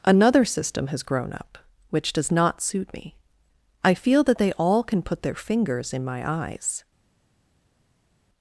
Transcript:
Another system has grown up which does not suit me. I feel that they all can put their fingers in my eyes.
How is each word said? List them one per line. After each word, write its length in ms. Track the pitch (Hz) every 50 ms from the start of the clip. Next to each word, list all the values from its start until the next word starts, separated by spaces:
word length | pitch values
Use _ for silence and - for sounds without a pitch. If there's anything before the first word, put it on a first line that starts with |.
| -
Another 420 | 190 190 190 208 240 262 285 233
system 420 | - - 156 156 - - - 139
has 160 | 139 151 131 -
grown 300 | - 139 127 120 101 98
up 240 | - - _ - - _ _ _ _ _ _
which 220 | - 156 - - -
does 180 | 160 147 -
not 300 | 170 170 170 170 - -
suit 340 | - - - 196 190 - -
me. 240 | - - - _ _ _ _ _ _ _ _ _ _ _ _ _ _ -
I 120 | 190 180
feel 280 | - - 247 262 285 294
that 160 | - 240 233
they 140 | 208 190 -
all 300 | - 165 175 202 233 240
can 200 | - 226 180 -
put 200 | - 175 - -
their 120 | 143 -
fingers 580 | - - - 214 240 220 135 123 123 123 - -
in 120 | 131 131
my 240 | 131 127 123 123 -
eyes. 560 | 156 165 151 - - - - - - - _ _ _ _ _ _ _ _ _ _ _ _ _ _ _ _ _ _ _ _ _ _ _ _ _ _ _ _ _ _ _ _